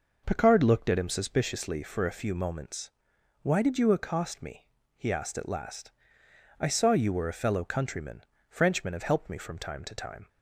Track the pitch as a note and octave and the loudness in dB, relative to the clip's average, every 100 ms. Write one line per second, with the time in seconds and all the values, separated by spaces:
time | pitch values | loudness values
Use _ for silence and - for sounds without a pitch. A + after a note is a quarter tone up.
0 | _ _ - - A3+ A3 A#2 A2+ - F2+ | _ _ -4 4 6 8 8 6 4 0
1 | F2 - G2 C3+ - - - D#2 - - | 0 -4 0 0 0 -6 -6 -6 -6 -2
2 | F2 - G#2+ F2+ F2+ E2 C2+ - - _ | -2 -2 -4 -2 -4 -6 -10 -12 -14 _
3 | _ _ _ _ C#3 E3+ B3+ B3+ A#3 F#3+ | _ _ _ _ 0 2 2 2 4 4
4 | - E3 E3+ - C#2+ - _ _ _ _ | 0 -4 -4 -8 -12 -12 _ _ _ _
5 | A#2 E2 - - - F2 A#1+ - - _ | -2 -2 -4 -8 -6 -6 -8 -14 -18 _
6 | _ _ _ - _ _ D3 - A3+ G#3+ | _ _ _ -20 _ _ -2 2 4 4
7 | G#2+ F2+ E2 - A2+ G2 F2 C3+ C3+ F2+ | 2 0 -2 -2 0 0 0 -4 -2 -6
8 | D2 A1+ _ _ _ - F3 F#3 F#2 E2+ | -10 -14 _ _ _ 0 2 2 -4 -6
9 | - D3+ - D2+ - E2 - C#2+ - - | 0 0 0 -10 -10 -10 -10 -10 -10 -10
10 | - A1 - _ | -12 -14 -20 _